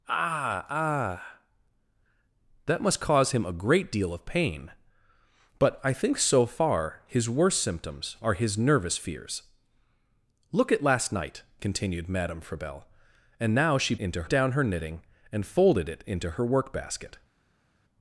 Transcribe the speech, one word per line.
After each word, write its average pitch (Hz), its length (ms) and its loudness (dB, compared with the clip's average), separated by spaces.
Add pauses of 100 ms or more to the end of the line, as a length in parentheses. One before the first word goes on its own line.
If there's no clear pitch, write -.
'Ah! 151 600 -2
ah! 143 680 -2 (1300)
that - 160 0
must - 200 0
cause 135 300 4
him 110 140 0
a 90 80 -6
great 117 380 0
deal 92 220 0
of 85 120 -12
pain, 85 460 -2 (880)
but - 240 4
I 135 100 0
think 262 240 0
so 127 280 4
far 110 640 -2
his 117 220 0
worst 160 320 2
symptoms 80 600 -6
are 113 120 0
his 104 240 -2
nervous 113 400 2
fears. - 460 -10 (1080)
Look 240 200 4
at - 120 2
last 131 280 2
night,' 82 320 -4 (160)
continued 92 500 -2
Madame 85 320 -2
Frabelle, 71 440 -10 (540)
and 110 140 2
now 143 240 4
she 127 220 0
into 90 300 -4
down 131 240 2
her 139 120 0
knitting 82 380 -4 (280)
and 104 160 -4
folded 139 420 4
it 80 180 -10
into 87 260 -4
her 120 120 -2
work 131 280 0
basket.' - 460 -10 (840)